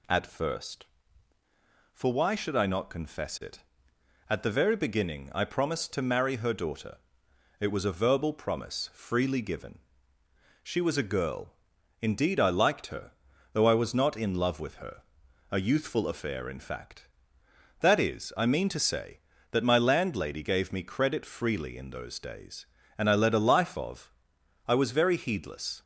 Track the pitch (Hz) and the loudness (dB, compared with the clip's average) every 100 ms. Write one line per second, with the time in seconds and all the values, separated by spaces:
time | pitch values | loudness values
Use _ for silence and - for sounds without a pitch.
0 | - 90 - - 80 57 - - - _ | 2 2 2 -4 -2 -2 -10 -16 -20 _
1 | _ _ _ _ _ _ _ _ _ _ | _ _ _ _ _ _ _ _ _ _
2 | 127 123 175 214 - 131 101 95 - 87 | 0 2 0 0 -2 0 2 0 -4 -10
3 | 78 - 76 - - - _ _ _ _ | -8 -6 -8 -8 -12 -16 _ _ _ _
4 | _ _ _ - 117 110 190 220 135 101 | _ _ _ -2 0 2 2 2 0 0
5 | 90 73 67 90 104 - 143 160 - - | -2 -4 -6 -4 -2 0 -2 -2 -4 -4
6 | 127 123 135 127 117 104 85 67 - - | 0 0 0 -2 -2 -2 -4 -6 -12 -18
7 | _ _ _ _ _ _ 104 98 98 87 | _ _ _ _ _ _ -2 0 -2 0
8 | 117 139 151 147 - 78 - - - - | 2 4 0 -4 -4 -4 -6 -10 -10 -14
9 | - 120 135 135 98 80 58 - _ _ | -2 0 2 -2 -4 -6 -8 -18 _ _
10 | _ _ _ _ _ _ - 175 170 139 | _ _ _ _ _ _ -6 0 0 0
11 | 104 101 82 52 50 _ _ _ _ _ | 0 0 0 -2 -10 _ _ _ _ _
12 | 110 101 156 180 98 90 123 147 - - | -2 2 0 4 4 6 2 2 -10 -12
13 | - _ _ _ _ 110 113 113 117 123 | -12 _ _ _ _ 4 6 6 2 2
14 | 143 110 107 90 90 85 78 - - - | 0 0 -2 2 0 0 -10 -10 -16 -16
15 | _ _ _ _ _ 98 98 147 - 117 | _ _ _ _ _ -2 2 0 2 -2
16 | 82 - 76 65 64 67 - 71 - - | 0 -4 -6 -6 -8 -10 -8 -10 -10 -20
17 | - _ _ _ _ _ _ _ 165 202 | -20 _ _ _ _ _ _ _ 4 4
18 | 98 60 - - 117 147 190 151 - 69 | 2 -2 -10 0 2 2 0 -2 -2 -4
19 | 50 - _ _ _ 113 120 120 120 147 | -8 -18 _ _ _ 0 4 4 4 2
20 | 185 120 78 76 76 95 92 95 90 - | 0 -2 -4 -4 0 0 0 -4 -6 -2
21 | 135 127 - - 120 101 69 62 67 62 | 0 0 -8 -4 -2 -2 -4 -10 -12 -10
22 | 60 - 65 52 50 - - _ _ - | -10 -10 -12 -12 -16 -18 -20 _ _ 0
23 | 107 104 110 110 110 151 175 - 62 64 | 4 6 6 4 6 4 4 -4 -8 -10
24 | - _ _ _ _ _ - 123 127 131 | -20 _ _ _ _ _ 0 2 2 2
25 | 180 175 - 101 - - - - | 2 0 -2 -4 -6 -10 -10 -10